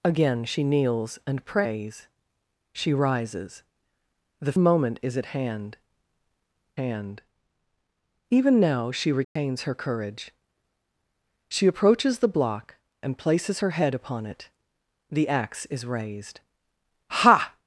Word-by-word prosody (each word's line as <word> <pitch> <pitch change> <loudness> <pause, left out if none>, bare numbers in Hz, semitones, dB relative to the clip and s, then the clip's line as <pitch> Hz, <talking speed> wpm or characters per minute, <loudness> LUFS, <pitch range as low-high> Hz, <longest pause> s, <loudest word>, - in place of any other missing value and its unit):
Again 155 -9 +2
she 145 +6 -2
kneels 125 -6 0
and 135 -1 -4
prays. 110 - -3 0.7
She - - -1
rises. 130 -5 -2 0.8
The 145 -1 -3
moment 170 -10 +4
is 130 +1 -5
at 130 - -5
hand 110 -6 -6 1.0
hand. 105 -6 -7 1.1
Even 255 -1 +6
now 130 - +2
she 150 +4 0
retains 135 -1 -3
her 135 - -4
courage 115 -4 -7 1.2
she 195 - +2
approaches 230 +7 +4
the 240 - +4
block, 120 - -2 0.3
and 135 -1 -5
places 170 +5 0
her 195 -2 0
head 155 -5 0
upon 120 -4 -7
it. 105 - -14 0.6
The 150 -1 0
axe 135 -6 -2
is 135 -4 -7
raised 110 -4 -8 0.7
ha!" - - +7
135 Hz, 115 wpm, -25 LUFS, 115-160 Hz, 1.2 s, ha